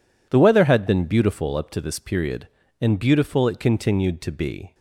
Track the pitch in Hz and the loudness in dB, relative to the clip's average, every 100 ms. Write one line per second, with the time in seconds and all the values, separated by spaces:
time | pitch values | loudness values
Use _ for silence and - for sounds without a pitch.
0 | _ _ _ 131 190 220 151 120 98 95 | _ _ _ 4 4 4 4 2 2 -2
1 | 82 110 104 - 76 73 76 - 78 - | 0 0 0 -2 -6 -4 -6 -8 -8 -12
2 | - 95 76 62 - _ _ _ 117 101 | -6 -4 -4 -6 -12 _ _ _ -2 0
3 | 120 147 143 143 123 95 123 110 - 98 | 2 0 0 0 0 0 -2 0 0 0
4 | 95 85 - 71 76 50 95 _ | 0 -2 -10 -6 -8 -8 -16 _